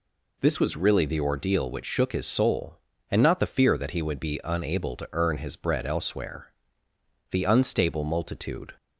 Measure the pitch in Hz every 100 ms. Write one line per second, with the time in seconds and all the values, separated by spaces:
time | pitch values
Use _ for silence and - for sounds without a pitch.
0 | _ _ _ _ 147 - 139 76 95 101
1 | 76 78 71 71 95 92 65 64 - -
2 | 127 - - - 120 78 - - _ _
3 | _ 104 143 180 - - 131 73 73 82
4 | 78 71 78 73 - 85 73 87 71 62
5 | - 85 85 73 73 - 82 71 69 80
6 | - - 53 - - _ _ _ _ _
7 | _ _ _ 92 85 117 131 - 85 80
8 | 76 82 85 73 - 58 - - _